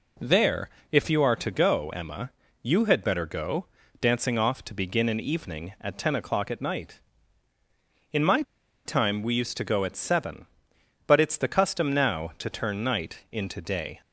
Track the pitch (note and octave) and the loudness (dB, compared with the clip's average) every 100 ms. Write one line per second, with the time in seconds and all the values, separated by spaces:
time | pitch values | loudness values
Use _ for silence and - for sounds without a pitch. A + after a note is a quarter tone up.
0 | _ - B2 F#3+ F#3+ F2 F2+ - _ D3+ | _ -12 2 4 4 0 -6 -12 _ 0
1 | - D#3 C3+ A#2 A2+ G2 F#3 G#2+ D2+ E2+ | 2 4 4 4 0 2 2 2 -2 -6
2 | D#2+ D#2+ B2 _ _ _ A2+ F3+ G#3+ C#3+ | -8 -6 -8 _ _ _ 0 2 4 2
3 | G2+ F2+ D#2+ E2+ D#2+ E3 - _ _ - | 2 -2 -2 -4 -2 -4 -6 _ _ 0
4 | A#2+ A#2+ - A#2 A2+ C3 - G2+ F#2 A2+ | 2 2 0 0 0 0 -8 -6 -2 0
5 | A#2 A2 A#2+ D#3+ - D#2 F2 - G2+ - | 2 0 -2 -4 -4 -8 -10 -8 -10 -4
6 | D#3+ C3+ - A2 G2+ A#2 C#3+ E3+ E2 - | -2 -2 -2 -4 -2 -6 -6 -6 -10 -20
7 | _ _ _ _ _ _ _ _ _ _ | _ _ _ _ _ _ _ _ _ _
8 | _ D3 D#3+ B3 D4+ _ _ _ - C#3 | _ 0 2 2 0 _ _ _ -2 2
9 | G#2+ G#2 A2 A#2+ B2 - G2+ G#2 F#2 - | 2 0 0 0 -2 -6 -2 0 0 -4
10 | - F3 - - - _ _ _ _ _ | 0 0 0 -10 -18 _ _ _ _ _
11 | - D3 D#3 - - - F#3+ - D3 C#3+ | 4 4 4 0 0 2 2 0 0 2
12 | C3 E2 E2 - A2+ - A2 G2+ B2 G#2+ | 2 0 -6 -6 -8 -4 -2 -2 -2 -2
13 | E2 - _ A2+ G2 - E2+ F#2 D#2 - | -6 -12 _ -6 -4 -6 -4 -4 -4 -10
14 | _ | _